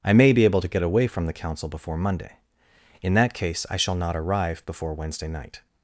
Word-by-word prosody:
I 100 - +3
may 130 +4 +9
be 120 -3 +5
able 100 -3 +5
to 90 - -4
get 95 +1 -2
away 115 +9 +3
from 85 -6 -5
the 80 - -4
council 80 -2 -7
before 80 +1 -8
Monday. 95 -1 -3 0.7
In 95 0 0
that 120 +3 +5
case, 85 -3 -3
I - - -4
shall 90 0 +1
not 85 -1 -3
arrive 85 0 -2
before 80 -1 -7
Wednesday 80 0 -7
night. 80 -4 -11
90 Hz, 225 wpm, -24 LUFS, 80-100 Hz, 0.7 s, may